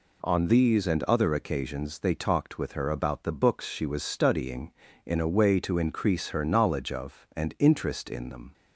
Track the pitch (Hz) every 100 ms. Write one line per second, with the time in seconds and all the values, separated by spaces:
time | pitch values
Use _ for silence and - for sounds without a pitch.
0 | _ _ - 87 85 120 127 110 92 80
1 | 69 110 92 73 - 76 67 71 76 -
2 | 95 85 - 85 - - 71 78 71 76
3 | 76 71 - 78 123 - - - 76 73
4 | - - 143 85 64 64 76 _ - _
5 | - 82 82 98 104 95 - 87 82 -
6 | 107 90 - 80 76 107 104 73 67 65
7 | 67 - _ - 80 - 147 156 78 -
8 | - 62 62 62 62 _ _